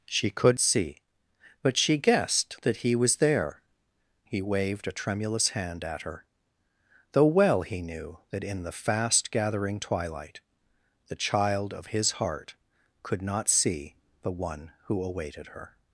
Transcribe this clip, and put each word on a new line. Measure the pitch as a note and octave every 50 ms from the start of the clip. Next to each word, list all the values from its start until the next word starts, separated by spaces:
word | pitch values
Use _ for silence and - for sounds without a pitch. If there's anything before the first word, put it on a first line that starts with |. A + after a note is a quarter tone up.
| _
She | - - - - G2+
could | - - - B2+ B2 A#2
see, | - - - A#2 F2 D2 - - _ _ _ _ _ _ _ _ _ - - _ -
but | C3+ -
she | - - - D#3
guessed | D3 - A3+ A#3+ E3+ F#2 - - - - _ - - -
that | B2 A2
he | - - A#2+ A#2+
was | A#2+ B2 A#2 -
there, | - D#3 D3+ D3+ A2+ D#2+ D2 - - _ _ _ _ _ _ _ _ _ _ _ _
he | _ _ - G2
waved | F#2+ G2+ G2+ G2 G2 G2 G2+ G2+ -
a | F#2+
tremulous | - - - - G2 G#2 G#2+ G#2+ A2 A2 - -
hand | - G#2+ F#2 F2 E2+ E2+
at | F2 E2 D#2+ D2
her, | - E2 D#2+ - _ _ _ _ _ _ _ _ _ _ _ _ _ _ _ _ _ _
though | - C#3+ D3+
well | D3+ D#3+ F#3+ G3+ F#3+ C3 F#2
he | F2 - G#2+ F2+
knew | F2 E2 E2 D#2+ D#2 D#2 E2 - _ _
that | - G2 G2+
in | G2+ G2+ F#2+
the | F2 E2+
fast | - - - - G#2+ A2 A2+ A2+ - - - -
gathering | - A#2 G#2+ G#2+ G#2+ G2+ G2+ G2 G2+ G#2
twilight, | - - A2 F2+ F2 E2 D#2+ C#2+ D2 D2+ _ - _ _ _ _ _ _ _ _ _ _ _ _ _ _
the | -
child | - - - - G#2 G2+ G#2 G2+ G2+ G2+ G2+
of | F#2+ F2+ E2
his | - - A2 G#2+ -
heart | - - A2+ F2 D#2 C#2+ - - - _ _ _ _ _ _ _ _ _
could | - - G#2+ F#2
not | F#2+ G2 G2 G#2+ A2 -
see | - - - G#2 F2 D2+ C#2+ D2+ _ _ _ _ _ _
the | - F#2+
one | F2+ F2 F2+ E2+ D#2 D2+ D#2 E2 - _ _
who | - A2 F#2
awaited | F#2 F#2 F2+ F#2 D#2 D2 - - D2+ -
her. | - - - - _ _ _ _